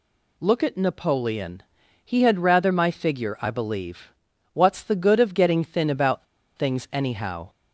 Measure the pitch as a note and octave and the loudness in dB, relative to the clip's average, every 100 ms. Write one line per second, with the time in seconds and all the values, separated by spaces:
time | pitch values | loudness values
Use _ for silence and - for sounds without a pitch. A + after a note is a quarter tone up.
0 | _ _ _ _ F3 A#3+ D#4 - F#3+ - | _ _ _ _ 0 0 0 0 -4 -2
1 | E3+ C3+ A#2 A2 F2+ F2+ _ _ _ _ | -2 -2 -2 -4 -6 -10 _ _ _ _
2 | _ B3 B3 F#3+ F3+ F3+ F#3+ F3+ E3+ - | _ 2 2 2 4 4 4 2 0 0
3 | E3 C3+ G#2+ G#2 G#2+ A2+ A2 G#2 F2+ F2 | -4 -2 -6 -4 -6 -4 -4 -4 -6 -12
4 | - _ _ _ _ D3 F#3 - - G3 | -20 _ _ _ _ 0 0 0 -6 0
5 | F#3+ A3 A#3 F3+ F3 E3 D#3 F3 D3+ C#3 | 2 2 2 2 2 2 -2 -2 -2 0
6 | C3+ - _ _ _ _ C#3 B2+ - C#3 | 0 -2 _ _ _ _ -4 -4 -4 -4
7 | C3+ G#2+ G#2 E2+ F2 _ _ | -4 -4 -6 -8 -12 _ _